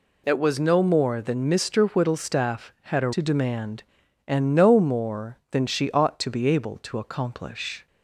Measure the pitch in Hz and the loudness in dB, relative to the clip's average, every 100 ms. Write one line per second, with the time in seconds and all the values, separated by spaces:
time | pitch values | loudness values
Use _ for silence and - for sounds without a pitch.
0 | _ _ - 143 151 135 156 175 185 165 | _ _ -2 0 0 0 2 4 4 2
1 | 131 117 113 123 135 185 - 220 208 180 | 2 -2 -4 -2 0 0 0 0 2 2
2 | 165 160 - 143 123 117 - _ - 147 | 0 -2 -2 -2 0 -4 -12 _ -4 -2
3 | 127 123 156 147 127 117 110 110 _ _ | 0 -2 0 0 0 -4 -6 -10 _ _
4 | _ _ - 139 135 147 196 233 156 120 | _ _ -4 0 2 6 6 6 4 0
5 | 113 107 110 127 _ 139 127 - 139 143 | -2 -6 -10 -16 _ -4 -2 -2 0 2
6 | 151 - 131 117 127 156 110 104 - 120 | 0 -2 -6 -2 0 0 -2 -12 -8 -8
7 | - - 127 - 71 - - - _ _ | -6 -6 -6 -8 -14 -10 -12 -12 _ _